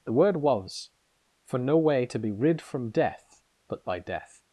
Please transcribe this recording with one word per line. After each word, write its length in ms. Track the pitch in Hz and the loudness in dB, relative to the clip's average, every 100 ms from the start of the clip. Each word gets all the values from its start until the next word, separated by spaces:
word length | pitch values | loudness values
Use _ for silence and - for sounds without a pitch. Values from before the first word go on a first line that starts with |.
The 80 | - | 0
word 240 | 120 196 170 | 4 4 4
was,' 520 | 143 113 92 - - _ _ _ _ _ | 2 0 -2 -14 -16 _ _ _ _ _
for 120 | - 131 | -6 -4
No 200 | 127 160 | 2 2
way 280 | 156 139 | 4 2
to 140 | 123 113 | 0 -4
be 120 | 110 | -4
rid 300 | 101 147 165 | 0 0 0
from 300 | - 135 120 | -4 -8 -4
Death 520 | 156 131 - _ _ _ _ _ | 0 -2 -4 _ _ _ _ _
but 180 | - | -10
by 140 | - 90 | -6 -8
Death." 420 | 87 87 - - _ | -6 -8 -8 -20 _